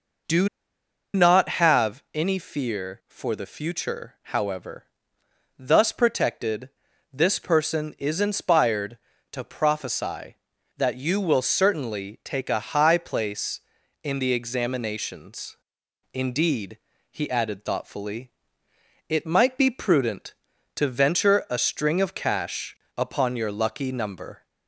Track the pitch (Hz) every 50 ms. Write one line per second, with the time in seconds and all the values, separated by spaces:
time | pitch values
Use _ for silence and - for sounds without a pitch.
0 | _ _ _ _ _ - 165 170 190 202 _ _ _ _ _ _ _ _ _ _
1 | _ _ - 190 180 175 180 185 - - - - 175 165 147 127 113 107 107 131
2 | _ _ - 151 160 196 190 185 - - - 147 131 120 107 98 92 92 98 -
3 | _ _ _ - - 127 110 95 101 - - - 147 160 170 - - 127 101 -
4 | - 123 _ _ _ - - 117 104 101 95 92 - 90 82 - _ _ _ _
5 | _ _ _ _ _ _ _ _ _ _ _ - 131 127 151 185 226 - - -
6 | 247 226 - - 156 120 - _ 123 110 110 107 120 135 _ _ _ _ _ _
7 | _ _ - 127 156 190 - - - - 170 156 151 - - 156 151 151 - _
8 | 139 147 160 170 208 208 202 - - - 170 156 131 120 110 104 101 104 120 _
9 | _ _ _ _ _ _ - 135 120 _ - - 156 151 151 151 - 120 - -
10 | 107 90 82 80 - - - _ _ _ _ _ _ _ _ - 139 127 113 127
11 | 135 160 185 208 196 170 147 131 - - - - 190 202 190 160 131 117 107 104
12 | 98 98 113 _ _ - - 135 131 - 120 107 - - - 147 151 160 170 170
13 | - - - 120 110 104 104 - - - - - _ _ _ _ _ _ _ _
14 | _ 147 139 139 131 127 123 120 120 117 117 123 120 123 131 123 117 107 107 107
15 | - - 92 80 80 95 113 - - - - _ _ _ _ _ _ _ _ _
16 | _ _ - 127 131 131 123 135 170 170 143 113 101 92 90 _ _ _ _ _
17 | _ _ _ - 147 - 127 120 113 107 104 98 _ - 101 92 - - - 104
18 | 101 104 104 117 131 127 _ _ _ _ _ _ _ _ _ _ _ _ _ _
19 | _ _ 156 156 - 160 165 190 240 262 262 - 262 262 247 - - - 175 143
20 | 123 113 104 92 _ - _ _ _ _ _ _ _ _ _ - 151 135 123 123
21 | 139 143 175 - - 202 202 202 - _ 123 123 - - - - 151 151 160 185
22 | 190 175 - - - 131 107 95 87 - - - - - - _ _ _ _ -
23 | 127 - - - 131 123 123 120 110 104 104 104 110 110 _ - 139 131 131 123
24 | 110 104 98 - 107 - 101 - _ _ _ _ _